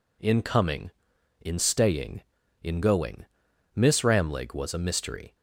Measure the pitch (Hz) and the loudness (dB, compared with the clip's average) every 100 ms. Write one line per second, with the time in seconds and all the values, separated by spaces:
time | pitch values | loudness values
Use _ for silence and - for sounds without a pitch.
0 | _ _ 107 113 - 120 87 - 92 _ | _ _ 0 0 2 2 2 -2 -8 _
1 | _ _ _ _ 82 85 - - 110 76 | _ _ _ _ -6 -2 -2 2 2 2
2 | 60 - _ _ _ _ 82 82 107 98 | -6 -12 _ _ _ _ -6 0 2 2
3 | 64 - - _ _ _ _ - 131 - | 0 -8 -20 _ _ _ _ 2 2 4
4 | 120 107 80 69 64 71 71 85 87 - | 2 2 2 -4 -6 -8 -6 -4 -4 -4
5 | - 50 - _ | -6 -12 -14 _